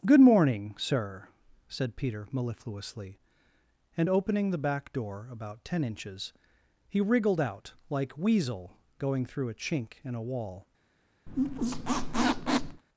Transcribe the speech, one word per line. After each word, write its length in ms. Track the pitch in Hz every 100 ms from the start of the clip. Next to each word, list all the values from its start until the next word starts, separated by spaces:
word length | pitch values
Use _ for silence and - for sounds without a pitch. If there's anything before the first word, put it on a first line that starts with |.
"Good 160 | 196 285
morning, 540 | 254 214 147 107 104 -
sir," 480 | - 131 101 95 - _ _ - _
said 280 | - 127
Peter 320 | - 131 107 104
mellifluously. 880 | 131 120 113 - 101 - - 98 101 _ _ _ _ _ _ _
And 140 | - 170
opening 440 | 190 196 208 196
the 60 | 175
back 360 | 143 143 -
door 360 | 139 107 98 120
about 320 | 120 107 107
ten 200 | - 175
inches, 500 | 127 104 104 95 - _ _ _ _ _ _
he 140 | 202
wriggled 380 | 202 247 208 170
out 340 | 127 98 - - _
like 260 | 139 135 151
weasel 600 | 202 220 131 98 90 - _ _
going 260 | 139 135 123
through 240 | - 123
a 60 | 107
chink 380 | - 160 110 -
in 100 | 131
a 80 | 120
wall. 460 | 117 127 107 92 - _ _ _ _ _ - - 277 262 240 - - - - 226 - - - - - - _